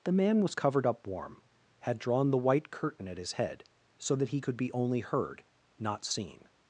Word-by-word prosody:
The 180 - 0
man 200 +4 +6
was 180 -5 +1
covered 140 -2 +3
up 115 -2 0
warm, 95 -3 -9 0.4
had 120 -2 -2
drawn 130 +4 +3
the 135 - +5
white 130 +4 +3
curtain 150 -11 -5
at 90 -1 -9
his 90 0 -4
head, - - -3 0.3
so 145 - +1
that 135 -1 +1
he 140 -1 -1
could 130 -2 -3
be 125 +1 -2
only 125 0 +1
heard, - - -2 0.4
not - - -3
seen. - - -4
130 Hz, 205 wpm, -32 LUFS, 120-140 Hz, 0.4 s, man